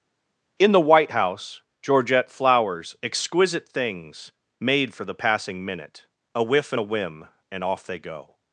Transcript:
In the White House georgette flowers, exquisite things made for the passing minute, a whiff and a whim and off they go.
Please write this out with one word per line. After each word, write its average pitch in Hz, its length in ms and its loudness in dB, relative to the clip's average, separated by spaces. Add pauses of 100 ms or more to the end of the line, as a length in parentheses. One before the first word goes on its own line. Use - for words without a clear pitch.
(580)
In 208 140 6
the 190 80 8
White 156 320 6
House 95 500 -2 (220)
georgette 127 480 2
flowers, 113 720 0
exquisite - 680 -2
things 92 640 -8 (260)
made 131 360 -2
for 107 100 -12
the 92 100 -10
passing 101 520 -4
minute, 87 400 -12 (280)
a 117 80 -2
whiff 139 300 0
and 123 80 -2
a 110 60 -2
whim 90 420 -6 (240)
and 92 140 -8
off 92 220 -6
they 90 120 -10
go. 78 380 -16 (160)